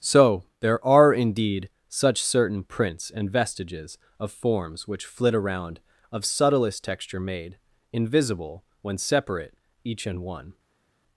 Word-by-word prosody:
So 120 -10 +6
there 115 +1 0
are 145 +2 +9
indeed 105 -5 -1 0.2
Such 135 -6 +2
certain 105 -6 +1
prints 95 -4 -4
and 105 -3 -4
vestiges 95 -8 -4 0.2
of 105 -1 -7
forms 100 -7 -3
Which 100 -2 -8
flit 120 -2 0
around, 90 -5 -4 0.3
of 105 -3 -5
subtlest 130 -6 +2
texture 95 - -7
made, 90 -1 -8 0.4
Invisible, 115 - -1 0.2
when 100 -1 -6
separate, - - -2 0.3
each 115 -3 -7
and 90 -4 -6
one. 90 -6 -12
105 Hz, 130 wpm, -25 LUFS, 95-120 Hz, 0.4 s, are